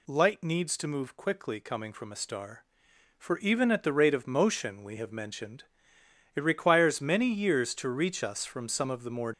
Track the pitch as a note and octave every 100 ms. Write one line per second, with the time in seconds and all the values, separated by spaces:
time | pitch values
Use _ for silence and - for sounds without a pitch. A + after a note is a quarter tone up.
0 | - C#3+ F#3 G#3 D#3+ E3+ E3+ - D3+ C#3+
1 | B2+ - - F#3+ - G#2+ - A#2 A2 G#2
2 | A2 G#2 - G#2 G2+ A#2 _ _ _ _
3 | _ _ - E3+ G3+ A3+ B3 G#3+ D#3+ C#3+
4 | D3+ C#3 B2+ C3+ G#3+ - A2+ G2 G2+ G#2+
5 | A2 A2 G#2 - G#2 B2 - _ _ _
6 | _ _ _ - D3+ D#3+ F3+ E3 E3 -
7 | C#3 F#3+ B3 G#3 G3+ C#3 A#2+ - C3+ B2+
8 | F3+ F3+ G#2+ G#2 - C3 A#2 - C3 B2+
9 | A#2+ A#2+ A#2